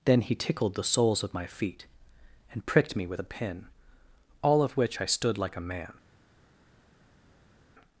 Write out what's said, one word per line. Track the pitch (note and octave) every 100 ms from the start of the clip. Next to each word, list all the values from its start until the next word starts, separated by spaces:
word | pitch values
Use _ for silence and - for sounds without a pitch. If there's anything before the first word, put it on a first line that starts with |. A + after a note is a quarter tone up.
Then | - B2
he | -
tickled | A#2 - D#3+ G#2+
the | F#2+
soles | - - A2+ G#2
of | G2+
my | F2+
feet | F2 - G2+ - - - - - - - _
and | A2+
pricked | - D#3+ -
me | G#2+
with | F2+ F#2
a | F2+
pin | - G#2+ F2 G2+ - - - - - _ _
all | D3 D3+
of | C#3 -
which | A#2 -
I |
stood | F#2 - A#2+ G#2
like | F#2+ F#2
a |
man. | F2 F2+ D#2+ - _ _ _ _ _ _ _ _ _ _ _ _ _ _ _ _ _ - _ _